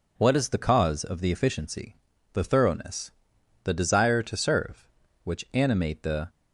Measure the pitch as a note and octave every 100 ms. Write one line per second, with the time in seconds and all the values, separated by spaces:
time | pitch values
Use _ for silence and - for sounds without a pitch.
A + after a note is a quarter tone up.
0 | _ _ A2+ C#3 B2 - - B2 E2 D2+
1 | - F2 F2+ F2 C3 - D2+ - - -
2 | _ _ _ G2+ F2+ C3+ A2+ D#2 - -
3 | - _ _ _ _ _ - F2+ E2+ G2+
4 | A#2 A#2+ A2+ G2+ - C3 - - _ _
5 | _ _ - E2 - B2+ C#3 G2+ D#2+ D#2
6 | D#2+ D2+ E2 _ _